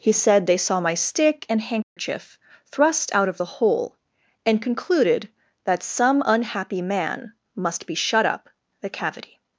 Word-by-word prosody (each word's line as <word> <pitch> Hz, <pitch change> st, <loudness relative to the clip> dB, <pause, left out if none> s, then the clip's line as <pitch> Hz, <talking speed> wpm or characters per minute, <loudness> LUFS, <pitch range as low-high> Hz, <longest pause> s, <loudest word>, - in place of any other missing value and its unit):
He 220 Hz, -, +4 dB
said 210 Hz, -3 st, +4 dB
they 180 Hz, 0 st, +5 dB
saw 185 Hz, 0 st, +1 dB
my 165 Hz, -1 st, 0 dB
stick 305 Hz, -, +2 dB
and 225 Hz, 0 st, 0 dB
handkerchief 220 Hz, -1 st, -6 dB, 0.3 s
thrust 310 Hz, +2 st, +2 dB
out 195 Hz, -1 st, +3 dB
of 185 Hz, -, -7 dB
the 180 Hz, -1 st, -7 dB
hole, 470 Hz, +2 st, +1 dB, 0.5 s
and 220 Hz, -1 st, +3 dB
concluded 355 Hz, -, +1 dB, 0.4 s
that 180 Hz, -2 st, +1 dB
some 265 Hz, +3 st, +2 dB
unhappy 210 Hz, -4 st, 0 dB
man 195 Hz, +5 st, -4 dB, 0.2 s
must 170 Hz, -4 st, -4 dB
be -, -, -6 dB
shut 220 Hz, +6 st, +2 dB
up -, -, -2 dB, 0.3 s
the -, -, -6 dB
cavity. -, -, -7 dB
220 Hz, 155 wpm, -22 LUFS, 185-260 Hz, 0.5 s, they